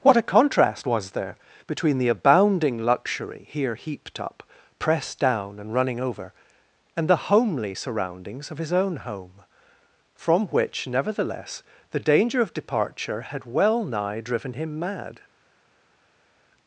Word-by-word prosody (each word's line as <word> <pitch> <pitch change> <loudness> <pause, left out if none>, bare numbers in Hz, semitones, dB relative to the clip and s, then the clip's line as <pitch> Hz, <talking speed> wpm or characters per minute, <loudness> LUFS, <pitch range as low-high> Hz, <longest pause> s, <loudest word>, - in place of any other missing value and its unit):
What 270 -2 +8
a 235 - +5
contrast 230 - +4
was 110 -6 -1
there - - -5 0.3
between 150 -4 +1
the 125 -1 +1
abounding 145 - +5
luxury 120 +1 -1
here 135 -6 -2
heaped 150 +6 -9
up, - - -8 0.4
pressed 160 -2 0
down 105 -7 0
and 110 +2 -10
running 130 -1 +1
over, 115 -7 -5 0.6
and 165 0 -1
the 180 - +7
homely 165 - +2
surroundings 100 - -6
of 155 - -9
his 165 0 -5
own 185 -1 +2
home, 95 -4 -10 0.7
from 175 +6 +2
which - - -1
nevertheless 135 +12 -3 0.3
the - - -1
danger 225 - +4
of 215 -8 -1
departure 105 - -3
had 135 +2 -9
well 215 - +3
nigh 105 - -3
driven 125 +2 -4
him 155 +3 -6
mad. 180 +4 -6
135 Hz, 135 wpm, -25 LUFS, 115-175 Hz, 0.7 s, What